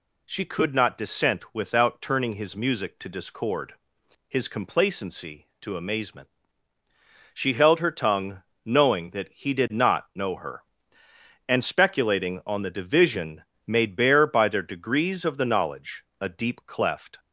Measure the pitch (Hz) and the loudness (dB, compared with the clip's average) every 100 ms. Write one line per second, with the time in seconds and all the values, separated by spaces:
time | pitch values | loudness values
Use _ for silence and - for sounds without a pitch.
0 | _ _ _ - 190 - 156 135 120 - | _ _ _ -6 -4 0 0 4 2 2
1 | 107 - 143 98 - 110 98 117 120 - | -8 0 0 0 -4 -6 0 2 2 0
2 | - 135 120 101 101 95 127 113 95 _ | -4 -2 -2 -4 -8 -4 -2 -2 -4 _
3 | 98 90 - - 113 87 69 - _ _ | -10 -8 -10 -6 -4 -4 -6 -16 _ _
4 | _ _ _ 135 - 110 95 - 196 - | _ _ _ -6 -4 -8 -2 0 0 -2
5 | 92 - 82 76 _ _ 107 92 90 110 | -10 -10 -14 -16 _ _ -8 -8 -6 -6
6 | 101 - 69 _ _ _ _ _ _ _ | -8 -14 -20 _ _ _ _ _ _ _
7 | _ _ _ - 135 120 151 165 170 - | _ _ _ -6 -4 6 6 6 0 -2
8 | 110 98 95 92 _ _ 110 131 139 95 | 0 0 -2 -12 _ _ 0 4 4 2
9 | 85 98 92 _ 139 135 120 110 123 87 | -4 -8 -10 _ -4 0 0 2 2 2
10 | - 90 98 85 73 62 _ _ _ _ | -4 -6 -6 -4 -10 -14 _ _ _ _
11 | _ _ - _ - 127 - - 185 165 | _ _ -20 _ 0 0 2 2 4 4
12 | 110 98 90 90 - 104 95 92 90 147 | 2 2 0 -6 -6 -4 -4 -8 0 4
13 | 170 104 80 78 _ _ - 113 113 95 | 4 2 -6 -12 _ _ -2 0 0 0
14 | 123 147 147 117 107 101 82 87 98 139 | 4 4 4 4 2 0 -4 -10 -2 -2
15 | 175 190 165 139 123 107 80 71 - - | -2 -2 -4 -2 0 2 0 -6 -14 -16
16 | _ _ 98 87 117 120 - - 95 73 | _ _ -10 -4 -6 -6 -12 -2 -2 -2
17 | - - _ | -12 -20 _